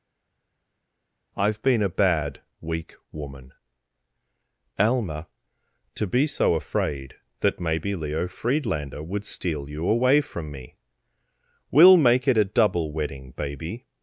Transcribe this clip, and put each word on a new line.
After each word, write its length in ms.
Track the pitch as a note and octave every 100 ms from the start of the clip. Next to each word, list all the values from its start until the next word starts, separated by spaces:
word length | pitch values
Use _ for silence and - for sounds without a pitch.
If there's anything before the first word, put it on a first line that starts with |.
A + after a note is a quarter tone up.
| _ _ _ _ _ _ _ _ _ _ _ _ _ -
I've 280 | G2+ A2
been 180 | C3+ A#2+
a 80 | G2+
bad, 520 | - F#2+ D#2+ D2 - _ _
weak 320 | D#2+ E2 D#2+ - _
woman. 420 | D#2 C#2+ C#2 C2 _ _ _ _ _ _ _ _ _ _ _ _ -
Alma, 480 | A2 B2+ G2 D2+ - _ _ _ _ _ _ -
to 100 | G2
be 220 | B2 D3+
so 260 | - G#2
afraid 640 | E2 - G#2+ F2+ C#2 C2+ - _ _
that 200 | G2+ -
maybe 360 | E2+ D#2+ G2 F#2+
Leo 320 | D2+ D#2 F2+
Friedlander 720 | - B2 D3 B2+ D#2 C#2+ C#2+
would 240 | D#2+ G#2 -
steal 420 | - F2+ D2+ C#2+
you 200 | D2 F2
away 340 | A#2 B2+ D3
from 300 | C#3+ F2+ D#2
me. 240 | C#2 B1+ _ _ _ _ _ _ _ _ _ _
We'll 260 | C#3 F3+ F#3
make 300 | C3 B2+ C3+
it 100 | A2
a 80 | G2+
double 460 | - G#2+ F2+ D#2
wedding, 420 | D2+ D2 C#2 C2 C2
baby!" 500 | D2 C#2+ D#2 A#2 _ _